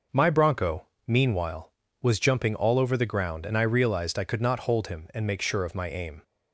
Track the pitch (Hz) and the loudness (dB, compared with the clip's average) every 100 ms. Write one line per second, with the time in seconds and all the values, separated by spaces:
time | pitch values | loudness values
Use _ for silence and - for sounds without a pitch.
0 | _ 135 165 156 151 131 87 78 _ _ | _ 2 4 6 4 4 -2 -2 _ _
1 | - 120 135 95 82 80 - _ _ _ | 0 2 2 0 -2 -8 -14 _ _ _
2 | 127 107 - 127 117 107 110 123 131 127 | 0 2 2 2 0 0 2 2 2 0
3 | 113 104 90 80 87 110 113 120 123 92 | 0 -2 -2 -4 -2 0 2 2 2 0
4 | 85 - 95 110 123 123 - 117 - 82 | -2 -4 -4 -2 -2 -2 0 -2 -2 -10
5 | 82 113 107 98 - 104 87 92 87 87 | -10 -6 -4 -4 -2 -2 -4 -4 -6 -6
6 | 85 76 _ _ _ | -8 -12 _ _ _